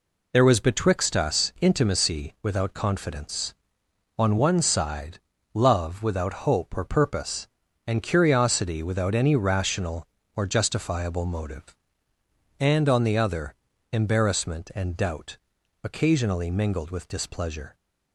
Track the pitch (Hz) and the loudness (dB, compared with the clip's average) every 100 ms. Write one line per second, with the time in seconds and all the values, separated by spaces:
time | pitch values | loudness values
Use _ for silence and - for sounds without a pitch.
0 | _ _ _ 127 127 113 127 - 180 185 | _ _ _ 6 6 6 2 2 2 2
1 | - 95 78 - - - 185 185 110 92 | 0 0 0 -2 -4 2 2 4 2 2
2 | - 80 73 _ 107 95 95 - 104 98 | 0 -2 -8 _ -4 -2 -4 -2 -2 -2
3 | - 73 73 - - _ _ _ _ _ | -4 -8 -8 -8 -8 _ _ _ _ _
4 | _ - 110 107 147 180 - - 76 73 | _ 0 2 4 2 2 2 0 -2 -6
5 | 76 - _ _ _ 107 127 101 82 90 | -10 -16 _ _ _ 2 4 4 -2 -4
6 | 110 95 92 - - 107 - - 90 - | -4 -2 -4 -2 0 0 -2 -8 -2 0
7 | 143 80 - - - _ _ _ - 113 | 0 -2 -8 -10 -12 _ _ _ -4 -4
8 | - 170 165 127 120 - 90 80 82 92 | 0 2 4 4 2 0 -2 -4 -4 -2
9 | 92 110 139 143 95 95 95 - 85 85 | 0 2 2 2 2 0 0 -4 -4 -6
10 | - _ _ - 98 117 - 110 - 85 | -10 _ _ -6 0 0 0 -4 -4 -4
11 | 87 85 87 82 80 71 - _ _ _ | -4 -4 -4 -4 -8 -12 -16 _ _ _
12 | _ _ _ _ _ _ 139 151 143 123 | _ _ _ _ _ _ 0 2 4 2
13 | 113 107 110 85 76 _ _ _ _ 113 | 2 2 0 -2 -8 _ _ _ _ -2
14 | 107 110 107 92 - 80 - - 90 87 | 2 2 2 0 -4 -8 -8 -6 -4 -2
15 | 98 78 - - _ _ _ _ - - | -2 -4 -12 -20 _ _ _ _ -12 -2
16 | 151 156 113 90 87 90 107 92 85 90 | 2 2 2 0 -2 0 0 -2 -4 -8
17 | - 90 - - 85 76 - _ _ _ | -8 -8 -8 -6 -6 -6 -14 _ _ _
18 | _ | _